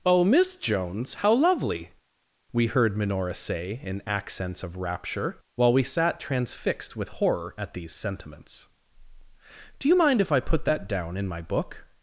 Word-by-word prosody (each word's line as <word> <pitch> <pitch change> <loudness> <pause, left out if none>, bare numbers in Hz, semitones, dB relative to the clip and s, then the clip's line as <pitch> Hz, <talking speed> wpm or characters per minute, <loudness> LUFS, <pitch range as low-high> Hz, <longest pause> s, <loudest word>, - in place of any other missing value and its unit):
"Oh, 180 -1 +5
Miss 360 - +5
Jones, 100 - -1
how 205 +1 +3
lovely!" 250 - +2 0.6
we 120 -1 +2
heard 115 -4 +2
Minora 95 -4 -2
say 95 +8 -2
in 95 +1 -6
accents 100 -3 -1
of 90 -1 -9
rapture, 90 -1 -5
while 120 0 +4
we 135 +1 +4
sat 165 +6 +3
transfixed 125 -5 -2
with - - -6
horror - - -1
at - - -8
these 85 -2 -1
sentiments. 85 -6 -1 1.1
"Do 275 - 0
you 355 - +7
mind 290 - +5
if 190 - -1
I 140 - +5
put 160 +4 -2
that 155 -12 -1
down 90 -3 -4
in 100 0 -3
my 85 -2 -6
book? 80 - -5
110 Hz, 165 wpm, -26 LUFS, -, 1.1 s, you